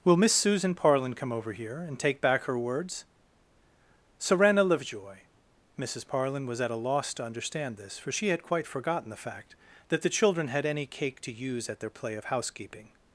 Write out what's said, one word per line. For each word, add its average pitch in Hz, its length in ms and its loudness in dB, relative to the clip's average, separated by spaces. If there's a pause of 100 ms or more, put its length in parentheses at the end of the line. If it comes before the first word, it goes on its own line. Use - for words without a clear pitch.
Will 175 140 8
Miss 220 160 6
Susan 190 400 2
Parlin 135 420 4
come 131 160 -6
over 113 220 -6
here, 120 300 -8
and 147 160 -10
take 143 240 0
back 131 220 4
her 127 140 -2
words? 127 460 -4 (1120)
"SERENA 202 460 6
LOVEJOY." 113 640 -2 (500)
Missus 123 300 -8
Parlin 135 400 -2
was 120 120 -4
at 120 120 0
a 113 120 -4
loss 139 300 0
to 127 120 -6
understand 117 520 -6
this, 98 220 -14
for - 120 -8
she 214 180 -2
had 170 140 0
quite 170 240 -2
forgotten 135 440 -2
the - 140 -12
fact, 98 320 -12 (320)
that 160 120 0
the 180 80 0
children 170 400 2
had 143 160 0
any 147 220 -2
cake - 340 -6
to 127 120 -10
use 120 360 -4
at 110 120 -8
their 110 100 -6
play 110 240 -8
of 107 100 -8
housekeeping. 110 680 -6 (220)